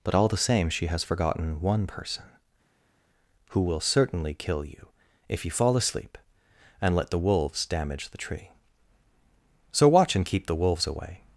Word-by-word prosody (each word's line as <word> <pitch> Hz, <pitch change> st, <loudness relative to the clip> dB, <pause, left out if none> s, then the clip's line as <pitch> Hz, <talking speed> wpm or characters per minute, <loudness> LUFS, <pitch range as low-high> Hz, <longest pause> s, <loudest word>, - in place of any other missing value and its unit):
But 90 Hz, -, -2 dB
all 105 Hz, +4 st, +6 dB
the 110 Hz, -1 st, -2 dB
same, 105 Hz, -7 st, +2 dB
she 85 Hz, +1 st, -2 dB
has 85 Hz, 0 st, -2 dB
forgotten 80 Hz, -2 st, -3 dB
one 100 Hz, +2 st, +1 dB
person, -, -, -8 dB, 1.3 s
who 95 Hz, -, 0 dB
will 85 Hz, -4 st, -1 dB
certainly 85 Hz, -, +1 dB
kill 75 Hz, 0 st, -5 dB
you 75 Hz, -, -17 dB, 0.4 s
if -, -, -5 dB
you 85 Hz, -, -5 dB
fall 125 Hz, +5 st, +3 dB
asleep 120 Hz, -, -2 dB, 0.6 s
and 90 Hz, -2 st, +2 dB
let 90 Hz, -, -1 dB
the 90 Hz, -, -1 dB
wolves 85 Hz, -5 st, +1 dB
damage 75 Hz, -5 st, -5 dB
the -, -, -18 dB
tree. -, -, -10 dB, 1.2 s
So 145 Hz, -, +7 dB
watch 175 Hz, -, +7 dB
and 95 Hz, -2 st, +1 dB
keep 95 Hz, +1 st, -3 dB
the 85 Hz, -, -1 dB
wolves 90 Hz, 0 st, +1 dB
away. 90 Hz, -1 st, -10 dB
90 Hz, 170 wpm, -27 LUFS, 80-100 Hz, 1.3 s, So